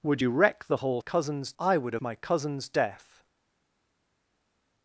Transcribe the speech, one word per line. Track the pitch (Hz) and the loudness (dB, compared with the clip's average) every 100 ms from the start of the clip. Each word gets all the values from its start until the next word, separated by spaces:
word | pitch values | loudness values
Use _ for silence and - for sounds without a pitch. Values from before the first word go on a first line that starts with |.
Would | 156 139 | 0 2
you | 127 | 2
wreck | 127 202 - - | 4 2 2 -2
the | 139 | -2
whole | 135 123 | 0 -2
cousin's?" | - 170 143 147 131 - | -2 -2 -2 -6 -8 -2
"I | 180 175 | 2 2
would | 123 113 | 2 -4
my | 120 | -6
cousin's | 110 - 175 147 139 - | -8 -2 0 0 -6 -2
death!" | 151 110 - - _ _ _ _ _ _ _ _ _ _ _ _ _ _ _ _ _ | 0 0 -2 -20 _ _ _ _ _ _ _ _ _ _ _ _ _ _ _ _ _